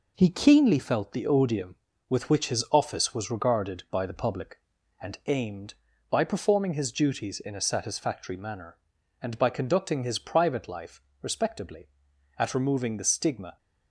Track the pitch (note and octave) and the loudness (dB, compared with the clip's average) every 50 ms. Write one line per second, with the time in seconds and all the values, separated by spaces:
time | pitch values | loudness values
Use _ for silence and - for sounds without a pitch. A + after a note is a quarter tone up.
0 | _ _ _ - F#3+ E3 - - - C#4+ D4 D4+ D4 A#3 E3+ C3 - - C3 G#2+ | _ _ _ 4 4 4 4 6 8 8 8 10 8 6 4 2 0 0 -2 -2
1 | G2+ - - B2+ G2+ - D3 C3+ C3+ A#2+ A#2 G2+ F2+ F2+ F2 _ _ _ _ _ | -2 -4 -8 -6 0 2 4 4 4 4 2 -2 -2 -6 -14 _ _ _ _ _
2 | _ _ B2+ B2 - - D3+ D3 - - C3 A2+ - - - D3+ - - - F#2 | _ _ -2 -2 2 2 2 2 2 -2 -4 -4 0 2 2 2 2 2 -4 -4
3 | - - - A#2 G#2+ - A#2+ G#2 - B2+ A#2+ A2 G2 G2 F#2+ F2+ - _ - F#2+ | -4 -2 -2 -6 -6 -6 -4 0 2 2 2 2 0 -4 -8 -10 -10 _ -4 -4
4 | F#2+ F2+ F2+ - - A2+ F#2 F#2+ F#2+ _ - _ _ _ _ _ _ _ _ _ | -2 -4 -6 -4 -4 -4 -2 -4 -10 _ -16 _ _ _ _ _ _ _ _ _
5 | G#2+ G#2+ G2 - _ - C#3+ C3+ A#2+ G#2+ G2+ G2 G2+ G#2+ - _ _ _ _ _ | -12 -12 -12 -10 _ -2 -2 -2 -2 -4 -8 -10 -14 -16 -18 _ _ _ _ _
6 | _ _ - B2+ D#3 - G#3 F#3+ - - G3+ G3+ G3 F#3 D3+ D3 C#3+ B2 - D3+ | _ _ 0 0 0 0 -2 0 2 2 2 4 2 -2 -2 -2 -4 -4 0 0
7 | D3+ C#3+ C3 - - G2+ F#2 - - G#2 G2+ G2 - - - G#2 - A#2 - - | 0 0 0 -4 -8 -8 -8 -10 -10 -10 -8 -6 -4 -2 -2 -2 -4 -4 -8 -6
8 | - A#2+ G#2+ - - - F#2+ F#2 G2+ A2 G#2+ F#2 E2+ E2+ - _ _ _ _ _ | -6 -6 -6 -6 -8 -10 -8 -8 -8 -10 -10 -10 -12 -18 -20 _ _ _ _ _
9 | _ _ _ _ - B2 A2+ - C3+ A#2+ - - C3 A#2+ E3+ F#3+ F#3 - D#3+ C3+ | _ _ _ _ -10 -10 -2 0 0 0 0 -2 -2 0 0 0 0 -2 -4 -4
10 | A#2+ B2 A2 - _ - - D#3+ F3 E3+ C3 A2+ - - F2+ E2+ E2 - - _ | -2 -4 -6 -6 _ 0 2 2 2 4 0 -4 -8 -8 -10 -10 -10 -12 -18 _
11 | _ _ _ _ - - - - A3+ A3 - - G2 D#2+ D#2+ D#2 - _ _ _ | _ _ _ _ -8 -8 -4 -2 -4 -4 -2 -8 -10 -10 -12 -18 -18 _ _ _
12 | _ _ _ _ _ _ _ - A#2 - - C3 C3 C#3 C#3 C3 B2+ A2+ A2 G2+ | _ _ _ _ _ _ _ -4 -4 0 0 -2 0 0 0 0 0 -2 -4 -2
13 | G2 - - - - E3 C3 G2 F#2+ E2+ - _ _ _ _ _ _ _ | -2 -2 -2 0 0 -2 -2 -2 -12 -16 -16 _ _ _ _ _ _ _